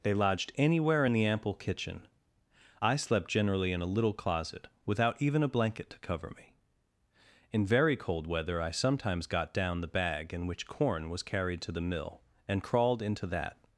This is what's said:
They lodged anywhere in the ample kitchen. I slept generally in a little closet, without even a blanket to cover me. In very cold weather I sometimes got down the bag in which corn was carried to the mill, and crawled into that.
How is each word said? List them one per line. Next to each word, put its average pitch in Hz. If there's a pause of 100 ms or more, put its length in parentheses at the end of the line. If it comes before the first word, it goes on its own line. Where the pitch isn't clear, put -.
They 104
lodged 98
anywhere 156
in 123
the 110
ample 107
kitchen. - (760)
I 113
slept 107
generally 98
in 87
a 87
little 104
closet, - (160)
without 117
even 147
a 143
blanket 113
to -
cover -
me. - (960)
In 107
very 131
cold 82
weather 85
I 82
sometimes 104
got 82
down 90
the 85
bag 82
in 87
which 87
corn 87
was 87
carried 90
to 90
the 85
mill, 85 (260)
and 98
crawled 120
into 104
that. 85 (200)